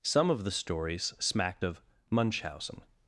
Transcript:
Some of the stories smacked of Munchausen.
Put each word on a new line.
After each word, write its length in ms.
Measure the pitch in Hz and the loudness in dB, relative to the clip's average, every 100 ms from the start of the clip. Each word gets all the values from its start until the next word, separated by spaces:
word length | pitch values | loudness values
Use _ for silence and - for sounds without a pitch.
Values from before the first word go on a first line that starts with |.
Some 280 | - 143 170 | 4 4 4
of 120 | 135 | 2
the 80 | 98 | 0
stories 600 | - - 82 82 85 - - | -4 -2 -2 0 -2 -4 -4
smacked 460 | - 110 90 - | -2 0 -2 0
of 180 | 90 82 _ _ _ | -4 -4 _ _ _
Munchausen. 720 | 117 113 110 78 73 - - - _ | 2 2 0 -6 -10 -12 -12 -18 _